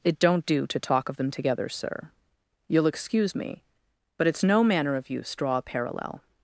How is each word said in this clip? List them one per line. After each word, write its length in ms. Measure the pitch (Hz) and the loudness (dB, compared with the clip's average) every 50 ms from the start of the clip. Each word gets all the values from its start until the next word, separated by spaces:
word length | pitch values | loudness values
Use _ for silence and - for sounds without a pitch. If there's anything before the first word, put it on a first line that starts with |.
| _ | _
It 160 | 175 160 _ | 0 2 _
don't 260 | - 170 180 175 156 | 4 4 4 4 2
do 200 | - 156 139 135 | 2 0 0 0
to 120 | 135 - - | -2 -4 -6
talk 300 | - - 139 127 - - | 0 2 0 0 2 -2
of 80 | 135 | -4
them 140 | - 135 135 | -4 -4 -4
together, 380 | - - 147 135 123 - - - | -4 -2 -2 -2 -2 -2 -4 -6
sir. 420 | - - - - - - - 160 _ _ _ _ _ _ _ _ _ _ _ | -6 -8 -8 -8 -8 -8 -12 -16 _ _ _ _ _ _ _ _ _ _ _
You'll 200 | _ 160 160 156 | _ 2 2 2
excuse 480 | 156 - - - - - 220 208 185 - | 2 0 -2 -8 -2 0 0 0 0 -2
me, 280 | - - - - - _ _ _ _ _ _ _ _ _ _ _ | -6 -8 -8 -10 -14 _ _ _ _ _ _ _ _ _ _ _
but 100 | - 165 | 0 0
it's 160 | 165 160 - - | 0 2 2 2
no 200 | 190 202 220 233 | 4 4 4 4
manner 320 | 226 190 165 147 143 139 | 4 4 2 2 0 -2
of 140 | 135 127 - | -4 -4 -6
use 240 | - 123 - - - | -8 -8 -6 -10 -8
draw 220 | - 143 135 127 | -4 -2 -2 -2
a 40 | 127 | -2
parallel. 600 | - - - 123 120 - 50 50 - - - - _ _ _ _ | -4 -4 -6 -4 -4 -4 -6 -6 -8 -8 -10 -14 _ _ _ _